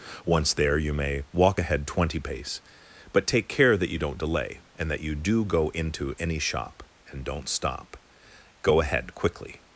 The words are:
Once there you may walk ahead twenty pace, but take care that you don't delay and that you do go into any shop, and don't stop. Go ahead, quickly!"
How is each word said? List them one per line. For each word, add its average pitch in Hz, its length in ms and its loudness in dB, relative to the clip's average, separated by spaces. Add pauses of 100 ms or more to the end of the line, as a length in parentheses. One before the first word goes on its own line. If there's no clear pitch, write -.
(240)
Once 80 280 4
there 73 240 2
you 76 160 0
may 71 380 -2
walk 92 300 4
ahead 73 280 -2
twenty 80 320 0
pace, - 420 -8 (520)
but - 140 4
take 117 220 0
care 127 280 4
that 90 120 0
you 80 100 -4
don't 71 200 -4
delay 80 440 -2 (140)
and 80 160 -2
that 76 100 -2
you 78 140 -2
do 104 300 2
go 82 240 2
into 76 500 -4
any 82 200 -2
shop, - 440 -6 (260)
and 69 160 -10
don't 71 240 -6
stop. - 480 -4 (680)
Go - 180 6
ahead, 69 340 -2
quickly!" - 460 -4 (140)